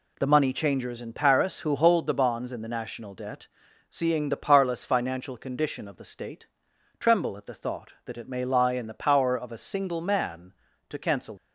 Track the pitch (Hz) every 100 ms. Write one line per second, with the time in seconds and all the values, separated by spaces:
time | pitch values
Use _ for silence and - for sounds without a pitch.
0 | _ _ 139 147 135 131 156 135 123 117
1 | 117 - 147 135 180 - 156 135 165 175
2 | 143 131 127 117 123 120 113 117 110 -
3 | 110 98 104 131 - _ _ _ _ -
4 | 165 160 147 135 - 143 131 123 - 127
5 | 123 131 - 123 135 127 151 - 104 98
6 | 104 - 110 156 - _ _ _ _ _
7 | 226 220 127 101 - 117 131 92 - -
8 | - 120 123 127 127 127 123 127 110 110
9 | - 143 127 127 117 117 - 196 190 170
10 | 175 202 98 85 90 _ _ _ _ 147
11 | 175 135 - 101 _